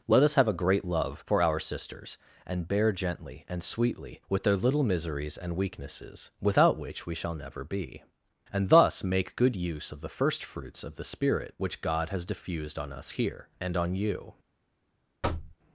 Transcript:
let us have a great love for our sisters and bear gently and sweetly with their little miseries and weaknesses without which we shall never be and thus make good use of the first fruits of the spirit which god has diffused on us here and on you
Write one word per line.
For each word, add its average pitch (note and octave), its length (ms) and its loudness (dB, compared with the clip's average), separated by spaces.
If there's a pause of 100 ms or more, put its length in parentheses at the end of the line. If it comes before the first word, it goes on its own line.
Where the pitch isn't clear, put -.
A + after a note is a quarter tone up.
let A#2 160 8
us D3+ 120 4
have B2+ 120 6
a G#2+ 60 2
great F2+ 320 2
love D#2+ 420 -2
for G2 140 4
our D#2 180 4
sisters - 580 -8 (280)
and F2+ 220 -4
bear G#2+ 240 2
gently D#2+ 560 -6
and F2+ 160 -4
sweetly - 680 -2
with G2 140 2
their G2+ 120 6
little B2+ 280 2
miseries D#2 540 0
and F2 180 -4
weaknesses - 760 -6 (100)
without C#3+ 380 4
which C#2 260 -8
we E2+ 80 -4
shall E2 220 -4
never C#2 280 -8
be D#2+ 380 -6 (500)
and G2 180 0
thus C3+ 340 6
make F#2 320 0
good B2 200 4
use E2+ 360 -4
of D2 100 -10
the - 80 -6
first - 340 -2
fruits - 400 -10
of - 120 -10
the - 100 -8
spirit G#2+ 520 -2
which - 240 -4
god D#2+ 280 0
has F2+ 160 -2
diffused D#2+ 540 -4
on D2 120 -6
us C2+ 200 -10
here - 380 -4 (100)
and F2+ 180 -2
on F2 160 0
you G2 400 -4 (1400)